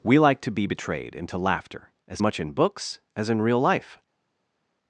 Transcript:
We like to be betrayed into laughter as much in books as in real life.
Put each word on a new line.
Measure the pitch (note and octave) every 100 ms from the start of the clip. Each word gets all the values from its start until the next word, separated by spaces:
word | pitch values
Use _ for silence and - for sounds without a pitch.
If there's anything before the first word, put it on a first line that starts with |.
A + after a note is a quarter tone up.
We | G#2 C#3+
like | D3 C3+
to | -
be | G#2+
betrayed | G2 E2+ - D#2 A#1+ C2+
into | E2+ F#2
laughter | F#2+ E2 - - - _ _
as | F#2+
much | G#2+ -
in | D#2
books | C#2+ F#3 - - - _
as | - G#2+
in | A2+
real | A2 A#2+
life. | D3+ F#3+ - - _ _ _ _ _ _ _ _